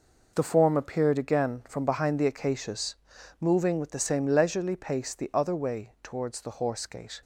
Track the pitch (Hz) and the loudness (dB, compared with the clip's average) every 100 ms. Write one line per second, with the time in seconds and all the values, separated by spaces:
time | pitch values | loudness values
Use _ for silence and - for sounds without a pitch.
0 | _ _ _ - 151 165 160 151 139 165 | _ _ _ -4 2 6 6 4 0 2
1 | 151 139 135 147 131 123 - 143 135 131 | 2 2 2 2 2 -4 -8 -2 -2 0
2 | 151 147 143 - 143 135 - 104 - - | 0 2 0 0 -2 -2 -6 -6 -8 -10
3 | _ - - - 165 180 180 165 147 139 | _ -20 -20 -4 2 2 2 0 -4 -6
4 | - 143 139 143 170 190 180 180 - 135 | 0 0 4 4 4 0 -4 -6 -2 -4
5 | 123 - - - 147 175 135 117 107 _ | -4 -8 -2 0 0 -2 -2 -4 -10 _
6 | - 127 123 - - - 120 113 - - | -12 -8 -8 -8 -12 -4 -4 -4 -10 -14
7 | 117 - | -14 -16